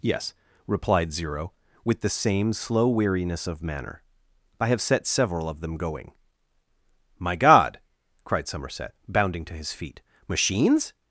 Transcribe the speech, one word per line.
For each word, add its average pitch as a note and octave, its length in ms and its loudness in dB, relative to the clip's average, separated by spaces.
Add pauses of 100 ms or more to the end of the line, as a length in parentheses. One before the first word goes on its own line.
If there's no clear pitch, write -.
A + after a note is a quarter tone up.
'Yes,' - 320 -2 (340)
replied F2 460 2
Zero, D#2 400 -6 (300)
with A#2 180 0
the G#2 80 0
same G#2 440 0
slow A2+ 340 0
weariness F#2 600 0
of E2 160 -8
manner, C#2 400 -8 (560)
'I A#2 80 0
have A#2+ 140 0
set - 260 0
several F2 420 0
of D2+ 120 -8
them D#2+ 160 -6
going.' D#2 360 -8 (1040)
'My F2+ 180 -2
God!' F2+ 440 6 (440)
cried D#2+ 240 -2
Somerset, C2+ 460 -10 (140)
bounding F2 380 0
to E2 80 -12
his D#2 200 -10
feet. - 280 -12 (260)
'Machines? D3+ 680 2 (160)